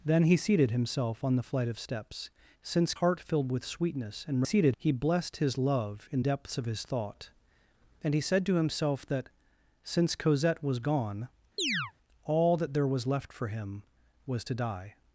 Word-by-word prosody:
Then 160 +2 +5
he 175 +2 +7
seated 150 - +4
himself 120 -1 -1
on 130 -1 +3
the 125 - +1
flight 125 0 -2
of 115 -2 -5
steps, - - -8 0.3
since 170 -1 +2
heart 175 0 +2
filled 145 -6 -1
with 125 -2 -2
sweetness 140 - -4
and 130 -3 +1
seated, 140 - +4
he 155 - +2
blessed 160 +7 0
his 140 -5 0
love 125 -6 -1
in 130 - +1
depths 140 +2 -1
of 130 - -3
his 110 -3 -3
thought, 115 -6 -6 0.7
and 155 -2 0
he 150 - +3
said 190 +5 +2
to 195 - +3
himself 150 -4 0
that, 135 -4 -3 0.6
since 170 -1 +2
Cosette 160 +2 +2
was 135 -5 -1
gone, 120 -5 -2 0.9
all 170 +3 +4
that 160 -4 -3
there 145 -2 +2
was 130 -2 -1
left 140 0 -2
for 120 - -6
him 100 -1 -8 0.4
was 125 -5 -4
to 130 - -4
die. 105 -5 -5
135 Hz, 180 wpm, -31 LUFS, 120-160 Hz, 0.9 s, he